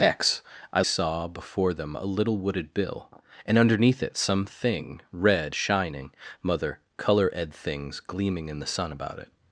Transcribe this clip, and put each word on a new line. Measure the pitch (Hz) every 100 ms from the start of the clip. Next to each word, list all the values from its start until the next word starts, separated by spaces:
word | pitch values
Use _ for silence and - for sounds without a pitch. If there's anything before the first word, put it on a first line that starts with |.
X | 120 - - - - - -
I | 92
saw | 92 - 82 82 85
before | 85 - - 92
them | 80 76
a | 73
little | 98 95 107 110
wooded | 95 95 80
bill, | - 90 - - - _ - -
and | 113
underneath | 117 107 120 127
it | - -
some | - 98
thing | 98 - 123 90 64 71 _
red | 90 101 92 73 -
shining, | - 98 90 69 67 _ - -
Mother | 92 85 78 - _ -
colour | - 104 95
ed | - 82
things | - 85 71 71 -
gleaming | - 90 98 87 78
in | 73
the | 69
sun | - 85
about | 71 71 -
it. | - _ _